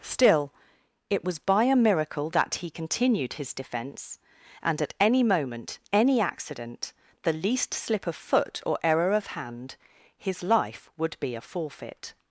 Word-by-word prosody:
Still, 150 Hz, -, +4 dB, 0.6 s
it 200 Hz, -, 0 dB
was 180 Hz, -3 st, -3 dB
by 200 Hz, +6 st, +4 dB
a 270 Hz, +1 st, +4 dB
miracle 160 Hz, -, +3 dB
that -, -, +2 dB
he 175 Hz, -, -6 dB
continued 165 Hz, -, 0 dB
his 145 Hz, -4 st, -6 dB
defence, 135 Hz, 0 st, -7 dB, 0.4 s
and 160 Hz, -2 st, 0 dB
at 150 Hz, -, -3 dB
any 225 Hz, +6 st, +6 dB
moment, 145 Hz, -, 0 dB, 0.2 s
any 240 Hz, +5 st, +5 dB
accident, 120 Hz, -, -4 dB, 0.3 s
the 165 Hz, -, +2 dB
least 200 Hz, +11 st, 0 dB
slip 215 Hz, -5 st, -2 dB
of 170 Hz, -, -2 dB
foot -, -, 0 dB
or -, -, 0 dB
error 165 Hz, +4 st, +4 dB
of 210 Hz, -1 st, +1 dB
hand, 120 Hz, +2 st, -9 dB, 0.4 s
his 190 Hz, -2 st, -5 dB
life 225 Hz, +5 st, +1 dB
would 160 Hz, 0 st, -2 dB
be 125 Hz, -, -3 dB
a 115 Hz, -, -8 dB
forfeit. 160 Hz, 0 st, -8 dB
165 Hz, 155 wpm, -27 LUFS, 145-210 Hz, 0.6 s, any